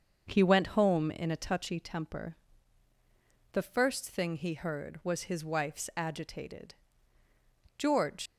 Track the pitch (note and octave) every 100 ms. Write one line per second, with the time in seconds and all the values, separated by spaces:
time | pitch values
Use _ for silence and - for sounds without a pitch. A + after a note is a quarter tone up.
0 | _ _ - G3+ F#3 F#3+ E3+ - G3+ E3+
1 | D#3 - E3 D#3+ - F3+ - E3+ - E3+
2 | D#3 - E3 - _ - _ _ _ _
3 | _ _ _ _ _ G3 - - C4 -
4 | - - E3+ D#3+ E3+ D#3+ E3+ D3 - D#3
5 | F3+ E3+ - F3 D#3 D#3 D3+ - - -
6 | D#3+ D#3 D#3 - - - - - _ _
7 | _ _ _ _ _ _ _ - D4 C#4
8 | D3+ - -